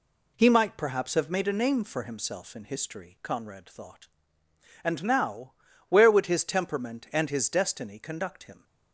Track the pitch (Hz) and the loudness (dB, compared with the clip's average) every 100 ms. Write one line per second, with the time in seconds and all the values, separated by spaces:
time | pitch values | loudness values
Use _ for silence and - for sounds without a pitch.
0 | _ _ _ _ 240 233 220 - 143 127 | _ _ _ _ 8 8 4 -4 -4 -4
1 | - 165 143 190 196 202 254 269 202 131 | 0 -2 0 -2 -2 0 0 0 -2 -8
2 | 113 110 - 95 - 117 101 135 - 104 | -8 -8 -8 -8 -12 -16 -10 -8 -8 -10
3 | 87 _ - 127 107 98 90 - 92 - | -16 _ -6 -6 -6 -16 -18 -18 -18 -18
4 | - _ _ _ _ _ _ - 170 165 | -20 _ _ _ _ _ _ -6 -4 -4
5 | 196 262 143 104 127 _ _ _ _ 190 | 0 0 0 -6 -16 _ _ _ _ 8
6 | 226 208 175 175 - 190 175 143 120 117 | 8 6 2 -2 0 -4 -2 -6 -6 -12
7 | - 156 151 143 120 170 196 - 110 104 | -4 -2 -2 -2 0 0 -2 -4 -10 -12
8 | - 160 - - - 98 _ _ _ | -12 -8 -8 -10 -20 -20 _ _ _